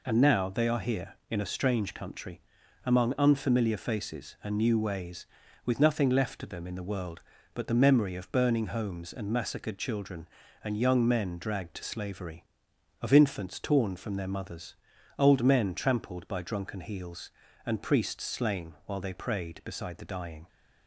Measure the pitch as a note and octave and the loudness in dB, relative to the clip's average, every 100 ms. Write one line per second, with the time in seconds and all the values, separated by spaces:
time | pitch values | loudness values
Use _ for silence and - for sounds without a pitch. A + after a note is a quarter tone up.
0 | - A2+ C#3+ G#2 F#2+ F#2+ A#2 A#2 G2+ G2+ | 2 4 6 4 0 -2 0 0 -2 -4
1 | F2 - _ G#2+ G#2+ - C3+ A#2+ G2+ - | -6 -14 _ -4 -2 0 0 0 -2 -6
2 | F#2 - F#2 F2 _ _ _ _ - B2 | -10 -10 -12 -14 _ _ _ _ 2 4
3 | A#2+ C3 C#3+ C#3 C#3 B2 A2+ G#2+ - G#2+ | 4 4 4 4 4 2 2 0 -2 -4
4 | - D2+ - - G#2 G#2 A2+ A2+ G#2+ G2 | -4 -10 -12 -10 -4 0 2 2 0 -4
5 | F2 F2+ - _ _ - - E3+ D3+ - | -6 -12 -16 _ _ -8 -4 4 4 4
6 | C3+ B2+ C3 - - F2+ F2 F2+ F2+ G2 | 2 2 0 -4 -10 -8 -6 -6 -4 -4
7 | F2+ E2 - - _ - A2+ A#2 C#3 C3 | -4 -8 -18 -20 _ -8 0 4 6 6
8 | G2 F#2 - C3 B2 A#2 G#2 A2+ G#2 F2 | 2 -4 -2 0 2 0 -2 -4 -4 -6
9 | E2+ - G#2 A#2+ G#2 - - G#2 - G#2+ | -10 -8 -4 -2 -4 -6 -8 -6 -6 -6
10 | G2 F2 E2 - - _ A2 G#2 B2 B2+ | -6 -10 -12 -18 -20 _ -4 0 4 4
11 | A#2+ A#2+ F#2+ F2 G#2+ G2+ F2 - - A2+ | 4 2 0 -4 -4 -4 -6 -10 -10 -6
12 | G2+ F#2 F2 D#2+ _ _ _ _ _ _ | -6 -6 -8 -10 _ _ _ _ _ _
13 | A2 C#3 C#3+ - F#2 - - D3 G#2+ F#2 | 6 8 8 2 -8 -8 0 2 2 -4
14 | A2+ G2 F#2+ G2 F#2 E2+ - _ _ _ | -4 -4 -2 -4 -6 -10 -14 _ _ _
15 | _ - C#3+ C3+ B2 C3+ G2+ F2 C3 A#2+ | _ 4 6 6 6 4 2 0 0 0
16 | - F2+ - F#2+ F2+ G#2 F#2+ G2 A2 G2 | -2 -10 -6 -6 -4 -4 -4 -8 -8 -8
17 | F2 E2+ - _ _ _ - G#2+ - C3+ | -8 -12 -16 _ _ _ -4 -4 2 0
18 | - - - - A#2 G2 E2 D#2 - G2 | 0 -6 -10 -4 -2 -2 -6 -14 -8 -6
19 | F#2+ F#2 - G#2 E2+ D#2 - - F#2 F2 | -6 -6 -4 -4 -4 -10 -12 -8 -10 -10
20 | - F#2 F2 D#2+ E2 _ _ _ | -8 -8 -8 -12 -16 _ _ _